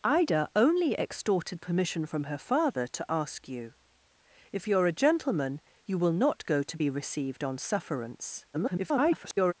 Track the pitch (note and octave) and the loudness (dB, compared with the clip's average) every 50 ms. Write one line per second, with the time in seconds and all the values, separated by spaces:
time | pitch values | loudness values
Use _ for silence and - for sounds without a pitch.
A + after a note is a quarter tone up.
0 | - A3 C4+ E4+ F4 - E3+ D#3 D3+ - _ G#3 A3+ D4 E4+ F4+ F4 C#4+ - - | 2 4 4 4 4 4 4 2 2 2 _ 4 6 6 6 4 2 2 0 0
1 | - - - - - A3 G3 F3+ - - F#3 E3+ - - E3+ F3+ F#3 - - E3+ | -2 -4 -6 -6 0 0 0 0 0 -4 -10 -10 -4 -2 0 0 0 0 -2 -4
2 | D#3 D#3 - D3+ D3 C#3+ D3+ C#3+ - - B3 D4+ E4 D4 - C3 B2 B2 - - | -4 -2 -4 -4 -4 -4 -6 -8 -2 0 0 2 2 0 0 -2 -4 -4 -6 -10
3 | - - D#3+ D#3+ D3+ C#3+ - - - - C3 A#2+ A#2 A2+ _ _ _ _ _ _ | -6 -2 -2 -2 -2 -4 -8 -14 -12 -10 -10 -10 -10 -12 _ _ _ _ _ _
4 | _ _ _ _ _ _ _ - - - - G3 - G#3+ G3+ F#3+ F3+ F3 E3 - | _ _ _ _ _ _ _ -20 -18 -8 -8 -6 -2 2 2 4 4 2 2 4
5 | C4+ D4+ E4 D#4+ - C#4+ G#3 D3+ C3+ C3+ C#3 D#3 _ _ _ _ _ - F#3+ F3 | 4 4 4 4 0 0 0 0 0 -2 -4 -8 _ _ _ _ _ -4 0 2
6 | F3 E3+ E3 F3 A#3+ D4 - _ - - D3+ C#3+ C#3+ - - D#3+ D#3 C#3+ C3 C#3+ | 2 2 4 4 2 2 2 _ -2 0 0 0 0 -4 -2 -2 0 0 0 -2
7 | C#3 - - D3+ C#3 C3+ B2+ - D3+ C3+ C3+ B2+ - - - G3 - - D#3 B2+ | -6 -4 -4 -4 -4 -4 -4 -4 -4 -4 -4 -6 -4 -4 -4 -4 -2 -4 -6 -6
8 | A#2 A#2 A#2+ _ - - - - - _ - D3+ F#3+ C4+ F3+ E3+ F#3 - D4+ B3+ | -4 -8 -10 _ -14 -14 -14 -16 -18 _ -4 -4 -2 -2 -2 -4 -2 -2 0 2
9 | F#3 A3+ E4+ - - - - G3 F#3 F3+ F3 _ | 2 2 0 0 -4 -6 -2 0 0 0 0 _